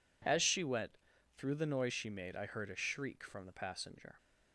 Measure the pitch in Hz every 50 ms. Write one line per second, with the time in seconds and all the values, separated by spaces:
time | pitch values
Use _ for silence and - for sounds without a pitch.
0 | _ _ _ _ - - 143 170 - - - 196 175 139 123 113 101 82 - _
1 | _ - - _ _ _ _ - - 135 147 151 160 151 143 131 127 123 - -
2 | - 110 104 95 90 90 82 - 104 101 - 110 104 98 92 - - - - 143
3 | 139 101 - - - - - 104 92 92 90 - 104 95 90 - - 98 - -
4 | - - - - _ _ _ _ _ _